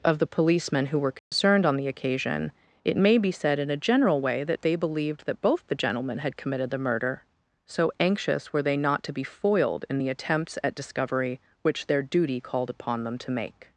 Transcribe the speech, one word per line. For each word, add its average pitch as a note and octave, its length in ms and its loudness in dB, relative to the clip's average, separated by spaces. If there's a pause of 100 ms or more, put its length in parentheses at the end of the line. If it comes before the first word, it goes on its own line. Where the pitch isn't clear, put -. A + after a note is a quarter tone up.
Of D#3 140 2
the D#3 100 2
policemen D#3+ 600 2
who D3+ 100 -2
were C#3 140 0
concerned G3 520 2
on D3 120 4
the C#3 120 -4
occasion, C3+ 640 -2 (320)
it - 140 0
may G#3 220 6
be G3 120 2
said D3 280 0
in C#3+ 100 -2
a D3 80 0
general A3 420 4
way C3 240 0
that D#3+ 200 -2
they E3 120 2
believed D#3 520 -2
that - 160 -4
both C#4+ 240 2
the - 140 -2
gentlemen A#2+ 380 -2
had D3 200 -6
committed C3 320 -4
the C3+ 80 -4
murder, B2+ 460 -2 (420)
so - 340 0
anxious E3+ 540 0
were D3 80 2
they C#3+ 160 0
not C#3+ 260 0
to - 80 -8
be C#3 120 -6
foiled C#3+ 680 0
in C3+ 80 0
the C3+ 120 0
attempts D#3 540 -2
at C#3+ 140 -2
discovery C3 640 -4 (220)
which - 260 0
their C#3+ 140 2
duty C3+ 380 0
called B2+ 300 -4
upon A#2 320 -6
them A#2 160 -6
to - 140 -6
make. - 340 -6 (100)